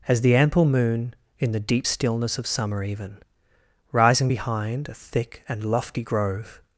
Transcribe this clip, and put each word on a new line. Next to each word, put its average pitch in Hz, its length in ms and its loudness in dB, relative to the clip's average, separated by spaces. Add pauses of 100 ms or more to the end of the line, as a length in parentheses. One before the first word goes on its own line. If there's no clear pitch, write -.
As 123 140 2
the 123 140 6
ample 151 300 4
moon 120 480 0 (260)
In 120 120 -2
the 110 80 -2
deep 117 300 -2
stillness 117 520 -2
of 120 100 -8
summer 104 360 -4
even 101 340 -8 (760)
Rising 120 360 6
behind 117 640 -4
a 117 60 -12
thick - 540 -6
and 107 140 -6
lofty 113 400 -2
grove. 104 600 -4 (160)